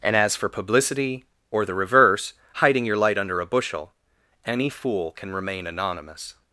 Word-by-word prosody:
And 110 - +2
as 105 -1 +4
for - - -3
publicity 130 0 0 0.3
or 110 -1 0
the 90 - -6
reverse, 110 +8 +5 0.2
hiding 135 -6 +4
your 105 -2 0
light 105 -1 +2
under 90 -3 -2
a 85 - -6
bushel 105 -10 -3 0.5
any 125 +5 -1
fool 125 - -4
can 95 -1 -13
remain 95 -1 -6
anonymous." 85 -3 -7
105 Hz, 165 wpm, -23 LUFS, 95-130 Hz, 0.5 s, reverse